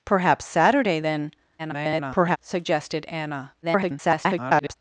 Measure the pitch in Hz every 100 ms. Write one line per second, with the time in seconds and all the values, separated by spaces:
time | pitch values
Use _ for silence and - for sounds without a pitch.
0 | - 190 180 143 - 170 175 277 220 160
1 | 156 151 151 _ _ _ 160 147 151 156
2 | 135 156 175 165 - 185 175 156 - 160
3 | - 165 151 143 139 _ 165 196 190 139
4 | 175 156 190 180 131 151 143 -